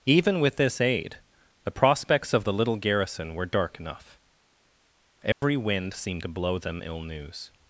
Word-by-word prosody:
Even 175 +6 +6
with 140 -3 +3
this 135 -4 +2
aid 120 0 +1 0.5
the - - -5
prospects 140 +2 +3
of 115 -4 +3
the 105 - 0
little 115 +1 +1
garrison 100 -6 -1
were 90 +2 -4
dark 90 - -2
enough. - - -13 1.0
Every 145 0 +1
wind 100 -4 -2
seemed 90 -5 -5
to - - -6
blow 90 +2 -2
them 85 0 -7
ill 80 0 -9
news. 75 -3 -11
100 Hz, 165 wpm, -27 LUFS, 90-130 Hz, 1.0 s, Even